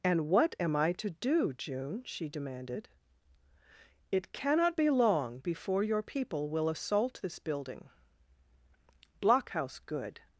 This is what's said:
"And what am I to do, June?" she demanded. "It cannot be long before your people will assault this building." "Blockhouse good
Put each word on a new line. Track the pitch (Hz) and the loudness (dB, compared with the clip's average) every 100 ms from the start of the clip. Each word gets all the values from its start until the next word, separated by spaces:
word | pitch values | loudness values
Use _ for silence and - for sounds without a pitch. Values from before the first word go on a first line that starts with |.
"And | 180 170 151 | 4 2 4
what | 190 320 - | 4 4 0
am | 170 151 | 0 2
I | 160 | 2
to | 180 208 | 0 -6
do, | 160 247 330 196 | -4 0 2 0
June?" | 127 - 131 135 208 254 | -2 -6 -4 -4 -6 -8
she | - 151 | -8 -6
demanded. | 151 139 127 127 127 - _ _ _ _ _ _ _ _ - - _ _ | -4 -6 -6 -6 -6 -8 _ _ _ _ _ _ _ _ -20 -20 _ _
"It | 190 - | -4 -2
cannot | - 277 320 339 339 | -6 2 4 4 4
be | 302 | 4
long | 262 233 165 123 123 | 6 4 4 0 -4
before | 175 165 - 190 | -6 -4 -2 0
your | 208 214 | 0 -2
people | 214 277 254 151 147 | -2 -6 -2 -2 -2
will | 156 156 | 0 0
assault | 156 - 208 247 - | -2 0 0 0 -4
this | 180 - | -8 -6
building." | - 143 135 117 135 _ _ _ _ _ _ _ _ _ _ _ - _ | -6 -4 -6 -10 -14 _ _ _ _ _ _ _ _ _ _ _ -20 _
"Blockhouse | 196 254 - 170 135 - | 2 2 2 -4 -4 -8
good | - 151 104 - _ | -8 -6 -6 -10 _